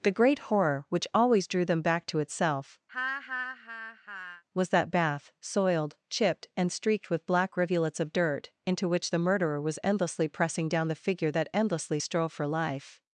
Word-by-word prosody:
The 205 - +5
great 250 +8 +5
horror, 150 -9 +1
which 175 -1 0
always 220 -4 +5
drew 180 +1 +1
them 170 -2 +1
back 170 0 +1
to - - -2
itself, 150 -2 -1 1.8
was 185 -1 +1
that 180 -1 +3
bath, 155 -5 0
soiled, 170 -7 0
chipped, 195 -8 +1
and 180 -1 0
streaked 215 0 -1
with 165 -1 -2
black 180 +1 +1
rivulets 170 -3 +1
of 160 -2 -3
dirt, 165 -6 0
into 185 0 0
which 175 0 0
the 170 - +1
murderer 170 -4 +1
was 155 +1 -3
endlessly 180 -5 0
pressing 165 -1 -1
down 160 -1 +1
the 160 - -2
figure 165 -1 -1
that 160 -1 -1
endlessly 170 -8 0
strove 165 +1 -1
for 150 - -3
life. 145 -3 -4
170 Hz, 170 wpm, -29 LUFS, 155-185 Hz, 1.8 s, The